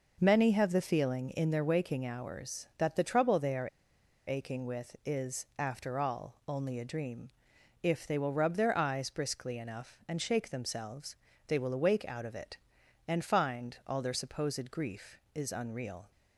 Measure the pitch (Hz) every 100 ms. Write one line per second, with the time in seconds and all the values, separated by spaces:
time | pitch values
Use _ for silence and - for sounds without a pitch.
0 | _ - 185 214 226 208 202 180 - 165
1 | 135 127 127 - 160 156 147 170 175 135
2 | 123 120 123 85 - - - - 160 -
3 | 170 240 247 185 143 131 127 _ _ _
4 | _ _ - 135 - 131 123 123 120 -
5 | 143 143 131 127 - - 143 123 135 127
6 | 143 117 98 - - 143 135 123 120 160
7 | 135 120 135 _ _ _ _ _ 175 160
8 | - 147 139 143 160 175 226 - 147 135
9 | 131 - 143 - 131 120 117 113 123 -
10 | - 165 - 226 - 131 117 117 110 131
11 | - - _ _ - 151 127 131 170 214
12 | - 120 113 110 - - _ _ _ _
13 | - 170 - 202 147 120 120 - - 135
14 | 123 127 131 - 151 139 127 - 139 95
15 | - - _ 156 139 107 117 113 113 90
16 | 98 _ _